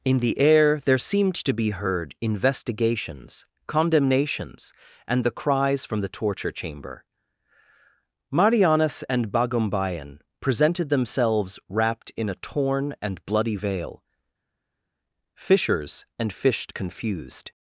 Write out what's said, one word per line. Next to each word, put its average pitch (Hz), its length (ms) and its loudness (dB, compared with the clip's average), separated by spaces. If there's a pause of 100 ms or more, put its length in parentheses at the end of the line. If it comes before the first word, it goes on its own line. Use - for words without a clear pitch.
In 131 140 2
the 120 220 0
air 151 400 4
there 135 180 2
seemed 196 380 2
to - 180 0
be 107 160 0
heard 92 520 -4
investigations, 110 1200 -2 (220)
condemnations, 143 1040 0 (340)
and 123 200 0
the 120 60 2
cries 139 520 0
from 107 160 -2
the 98 80 -2
torture 98 440 -2
chamber; 73 520 -10 (1300)
Marianas 165 760 4
and 123 200 0
Bagumbayan 98 920 -2 (200)
presented 147 500 0
themselves 113 720 0 (100)
wrapped 110 480 -2
in 107 120 -2
a 95 80 -4
torn 135 680 -2
and 98 240 -6
bloody 110 300 0
veil, 95 500 -4 (1300)
fishers - 720 0 (140)
and 110 120 -2
fished - 420 0
confused. 90 760 -6 (220)